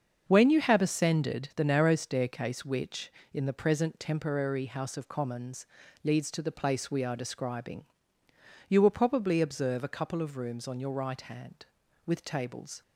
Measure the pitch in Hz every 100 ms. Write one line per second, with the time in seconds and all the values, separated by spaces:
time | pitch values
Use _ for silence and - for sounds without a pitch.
0 | _ _ _ 196 254 311 - 208 185 -
1 | 165 160 135 117 135 - 147 143 160 160
2 | - 131 123 - 120 127 139 143 147 -
3 | - - _ 143 135 131 160 151 160 -
4 | - 156 147 143 139 135 131 135 135 -
5 | - - 135 123 123 127 - - - _
6 | 151 151 143 - 156 - 139 131 - 139
7 | 123 120 127 - 127 120 120 - - _
8 | _ _ _ _ - - - 196 202 -
9 | 240 269 190 165 156 - 131 123 135 -
10 | 156 170 156 135 120 117 131 127 135 135
11 | 131 127 - 120 127 - - _ _ _
12 | - 165 - 147 123 123 143 - _